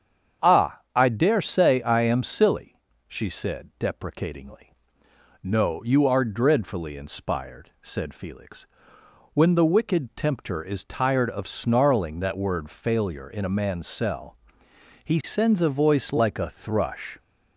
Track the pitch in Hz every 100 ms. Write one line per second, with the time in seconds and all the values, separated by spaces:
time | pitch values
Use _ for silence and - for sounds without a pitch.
0 | _ _ _ _ 170 165 76 - _ 123
1 | 131 107 175 220 - - 170 131 120 117
2 | 117 123 - - 208 123 - _ _ _
3 | _ - 101 - 101 69 71 _ 104 -
4 | 90 - 85 71 67 - - _ _ _
5 | _ _ _ _ 95 110 95 82 117 139
6 | 139 131 123 101 131 147 95 92 80 71
7 | 71 - - 73 65 62 - _ - -
8 | 78 - 85 67 - - - _ _ -
9 | - _ _ - 170 170 165 190 - 175
10 | 131 - 151 131 - 85 85 98 - -
11 | 131 135 117 101 101 - 117 120 143 123
12 | 82 80 95 90 98 87 76 - 117 113
13 | 101 71 67 104 95 101 101 87 - -
14 | 110 71 64 _ _ _ _ _ - -
15 | - 160 - - 226 196 165 139 151 147
16 | - 139 110 - 85 - - 107 73 -
17 | - - _ _ _